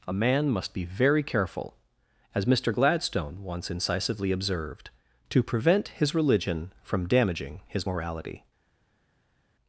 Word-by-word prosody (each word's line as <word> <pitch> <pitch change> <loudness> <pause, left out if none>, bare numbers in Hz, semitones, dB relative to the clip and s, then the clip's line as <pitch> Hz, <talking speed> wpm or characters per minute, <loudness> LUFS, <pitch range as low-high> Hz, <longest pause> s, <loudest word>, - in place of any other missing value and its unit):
A 90 - -3
man 130 +9 +2
must 105 -8 -2
be 90 - -4
very 130 +12 +3
careful, 110 - -3 0.6
as 100 - -1
Mister 125 -2 +3
Gladstone 105 - +1
once 85 -2 -6
incisively 95 +3 -1
observed, 95 -4 -3 0.4
to 130 - +5
prevent 165 - +2
his 150 0 -1
religion 95 - +1
from 90 -4 -2
damaging 90 - +1
his 100 -2 -5
morality. 85 -3 -6
100 Hz, 125 wpm, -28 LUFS, 90-130 Hz, 0.6 s, to